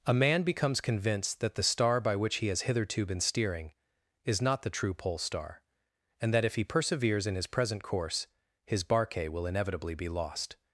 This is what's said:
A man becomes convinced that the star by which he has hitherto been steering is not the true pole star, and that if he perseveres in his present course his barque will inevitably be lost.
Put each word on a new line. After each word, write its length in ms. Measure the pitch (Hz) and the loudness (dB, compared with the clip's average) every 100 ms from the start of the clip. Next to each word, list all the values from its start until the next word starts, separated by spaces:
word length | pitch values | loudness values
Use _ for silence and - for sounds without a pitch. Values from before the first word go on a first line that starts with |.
| - | 4
A 60 | |
man 280 | 127 135 170 | 4 4 4
becomes 400 | 175 165 139 127 | 0 0 0 0
convinced 600 | - 110 104 104 98 - | 0 0 0 0 -2 -2
that 140 | 113 | -2
the 80 | - | 0
star 380 | 98 - 120 120 | 0 4 2 4
by 140 | 110 | 2
which 220 | 101 110 - | 2 0 0
he 100 | 107 | 0
has 140 | 92 | 0
hitherto 440 | - 117 107 - | 0 0 0 -2
been 140 | 95 90 | -2 0
steering 520 | - - 107 85 80 _ _ _ _ _ | 0 0 -2 -2 -8 _ _ _ _ _
is 160 | - 104 | -2 2
not 220 | 127 135 | 2 0
the 60 | - | -2
true 260 | - 101 | -2 -2
pole 240 | 90 92 85 | -2 -4 -4
star, 440 | - 87 78 - _ _ _ _ _ _ | -4 -6 -6 -14 _ _ _ _ _ _
and 140 | 113 | 2
that 120 | 113 | 4
if 100 | 110 | 4
he 80 | - | 0
perseveres 640 | 104 160 151 151 120 104 101 | 0 0 0 0 2 2 0
in 80 | |
his 120 | 95 90 | -2 -2
present 360 | - 117 104 | 0 0 -2
course 460 | - 98 80 - - _ _ _ - | -2 -4 -2 -6 -8 _ _ _ -4
his 180 | 104 | -4
barque 440 | 90 113 110 98 80 | 2 2 2 -2 -4
will 180 | 82 87 | -2 -2
inevitably 480 | 95 98 87 82 | -2 -2 -2 -6
be 140 | 82 85 | -4 -4
lost. 480 | 85 78 - - - _ | -2 -4 -6 -10 -12 _